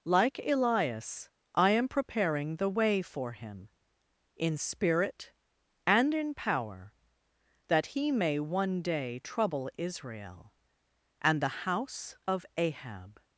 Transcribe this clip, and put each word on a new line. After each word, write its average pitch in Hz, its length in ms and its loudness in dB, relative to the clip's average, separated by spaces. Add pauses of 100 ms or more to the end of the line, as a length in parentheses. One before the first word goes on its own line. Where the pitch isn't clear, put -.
Like 180 360 4
Elias, 226 880 0 (260)
I 185 160 6
am 240 180 2
preparing 160 680 0
the 196 120 0
way 202 340 2
for 127 300 -6
him, 104 360 -12 (680)
in 160 200 0
spirit - 760 -2 (520)
and 247 300 4
in 302 200 -4
power, 107 600 -4 (720)
that 156 200 2
he 285 260 -2
may 165 260 0
one 180 420 -2
day 143 380 -2
trouble 156 580 -2
Israel, 110 760 -8 (680)
and 151 220 2
the - 240 -4
house 196 500 -4 (120)
of 190 180 -2 (100)
Ahab." 113 640 -6 (160)